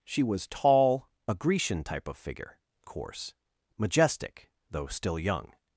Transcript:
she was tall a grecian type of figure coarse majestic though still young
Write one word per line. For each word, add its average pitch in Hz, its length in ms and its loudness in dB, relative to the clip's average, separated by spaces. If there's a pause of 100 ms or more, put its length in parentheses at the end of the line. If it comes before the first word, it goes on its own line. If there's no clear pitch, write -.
she - 200 0
was 104 240 0
tall 135 600 4 (200)
a 104 80 0
grecian 127 480 0
type 73 240 -8
of 71 100 -10
figure - 420 -12 (240)
coarse - 520 -12 (420)
majestic - 720 0 (220)
though 73 160 -4
still 82 320 -4
young 82 360 -4 (220)